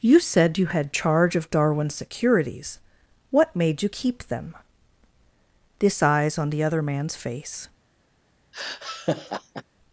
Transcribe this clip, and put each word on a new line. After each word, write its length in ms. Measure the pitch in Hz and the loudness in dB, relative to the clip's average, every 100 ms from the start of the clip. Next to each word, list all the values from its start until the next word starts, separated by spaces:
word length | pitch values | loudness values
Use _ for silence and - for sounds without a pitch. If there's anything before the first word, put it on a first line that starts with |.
"You 160 | 226 330 | 8 6
said 380 | - 185 165 165 | 6 4 4 2
you 80 | |
had 260 | 170 170 147 | 0 -2 -2
charge 440 | - 170 156 175 | -2 2 4 4
of 160 | 175 156 | 2 -2
Darwin's 420 | 160 151 151 151 | 0 2 0 -4
securities. 840 | - - - 233 214 135 95 - - _ _ _ _ _ | -6 -14 -2 2 2 0 -8 -14 -16 _ _ _ _ _
What 260 | 269 320 | 2 2
made 280 | 180 165 151 | 2 0 0
you 60 | 208 | -4
keep 420 | - 247 240 - | -2 -4 -4 -10
them?" 260 | 120 160 - _ _ _ _ _ _ _ _ _ _ _ _ | -10 -10 -18 _ _ _ _ _ _ _ _ _ _ _ _
this 220 | 202 - | 0 2
eyes 380 | 147 147 151 156 | 2 2 0 -2
on 120 | 147 | -4
the 120 | 151 | -2
other 180 | 156 160 | -2 -2
man's 360 | 147 139 151 - | -2 -4 -6 -8
face. 500 | 131 123 - - - _ _ _ _ _ _ _ _ - - - - - - - - 98 _ 98 - _ _ | -10 -10 -12 -16 -18 _ _ _ _ _ _ _ _ -16 -14 -12 -14 -6 -4 -4 -8 -12 _ -16 -16 _ _